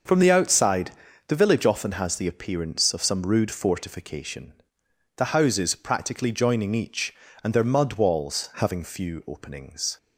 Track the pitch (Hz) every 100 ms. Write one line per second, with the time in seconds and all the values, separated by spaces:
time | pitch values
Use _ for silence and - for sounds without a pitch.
0 | - 185 180 180 - - 107 95 87 -
1 | - - - 156 208 147 110 104 107 92
2 | 90 - 90 - - 87 82 - - 87
3 | - 95 90 110 110 - 101 87 - -
4 | - 76 - - 80 _ _ _ _ _
5 | _ - 123 156 147 98 85 - - 127
6 | - 123 123 107 120 120 101 113 98 -
7 | - _ - - 107 117 113 139 143 -
8 | 101 80 71 - - - 110 90 80 -
9 | 90 82 - 73 - 69 67 67 - -
10 | _